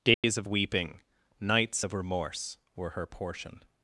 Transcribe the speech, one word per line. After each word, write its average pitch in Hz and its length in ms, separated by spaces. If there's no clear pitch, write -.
Days 117 320
of 101 140
weeping, 101 540
nights 110 420
of 98 120
remorse, 92 640
were 87 160
her 85 160
portion. 87 580